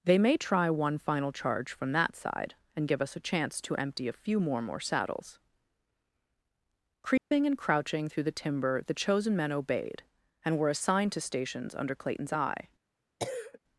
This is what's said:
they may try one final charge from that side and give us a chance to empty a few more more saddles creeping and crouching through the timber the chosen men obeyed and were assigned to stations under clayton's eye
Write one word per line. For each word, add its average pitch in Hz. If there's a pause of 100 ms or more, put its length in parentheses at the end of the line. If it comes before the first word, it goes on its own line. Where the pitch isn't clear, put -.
they 180
may 226
try 180
one 151
final 143
charge 123
from 131
that 160
side - (200)
and 151
give 139
us -
a 170
chance -
to -
empty 139
a 113
few 214
more 143
more 104
saddles - (1700)
creeping 285
and 285
crouching 151
through 151
the 156
timber 131
the -
chosen 208
men 151
obeyed 135 (420)
and 160
were 151
assigned 190
to 160
stations -
under 135
clayton's 139
eye - (1080)